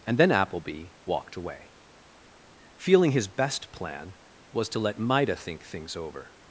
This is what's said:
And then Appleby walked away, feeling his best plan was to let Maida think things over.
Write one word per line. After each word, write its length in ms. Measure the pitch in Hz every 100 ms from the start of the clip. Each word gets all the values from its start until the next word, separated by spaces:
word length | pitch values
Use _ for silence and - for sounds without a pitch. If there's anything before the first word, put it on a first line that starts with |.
And 120 | - 120
then 140 | 180
Appleby 640 | 107 95 87 80 78 87 -
walked 300 | - 80 -
away, 360 | - 87 71 - - - - - - - - - - -
feeling 360 | - - 185 170
his 160 | 131 98
best 440 | - 135 - -
plan 440 | - 85 71 82 - - - -
was 160 | 117 107
to 100 | 117
let 200 | 107 104
Maida 360 | 117 131 127
think 280 | 87 - 80
things 320 | - 87 80
over. 400 | 87 80 71 69 - -